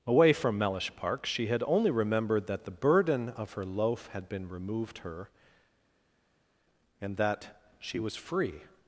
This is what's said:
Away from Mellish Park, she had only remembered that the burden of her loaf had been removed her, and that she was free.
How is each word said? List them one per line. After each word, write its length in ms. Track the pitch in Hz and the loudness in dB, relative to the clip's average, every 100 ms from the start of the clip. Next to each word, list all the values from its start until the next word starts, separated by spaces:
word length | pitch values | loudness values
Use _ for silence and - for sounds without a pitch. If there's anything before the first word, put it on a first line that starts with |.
| - | 4
Away 260 | 127 165 | 6 8
from 240 | 147 127 104 | 6 2 2
Mellish 380 | 104 95 - | 0 -2 -6
Park, 300 | - 90 131 | -4 -4 -2
she 220 | - - 110 | -4 -4 -2
had 160 | 117 120 | 0 2
only 240 | 180 226 | 2 4
remembered 560 | 113 107 110 110 110 98 | 2 2 2 2 0 0
that 180 | 98 | -6
the 60 | - | -6
burden 580 | 90 139 180 170 131 120 | 0 4 4 4 0 -2
of 180 | 113 104 | -6 -8
her 120 | - | -6
loaf 440 | 95 95 110 117 - | -6 0 0 0 -6
had 160 | 98 95 | -10 -8
been 180 | 98 90 | -8 -8
removed 520 | 90 92 110 110 - | -8 -6 -4 -6 -8
her, 300 | 87 82 95 _ _ _ _ _ _ _ _ _ _ _ _ _ _ _ _ _ | -12 -10 -14 _ _ _ _ _ _ _ _ _ _ _ _ _ _ _ _ _
and 160 | 101 98 | -8 0
that 440 | 104 - - - _ _ | 0 -2 -8 -20 _ _
she 200 | - - | -8 -6
was 180 | 110 - | -6 -8
free. 460 | - 180 131 76 - _ | -6 -2 -2 -6 -18 _